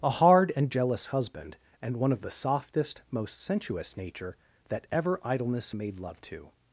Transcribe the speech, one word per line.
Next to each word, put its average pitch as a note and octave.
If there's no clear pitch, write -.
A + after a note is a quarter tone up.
A C#3+
hard F3+
and C#3
jealous B2+
husband, E2
and A#2+
one C3
of A#2
the F#2+
softest, -
most A2
sensuous F#2+
nature F#2
that -
ever E3
idleness B2
made G#2
love F2
to. D2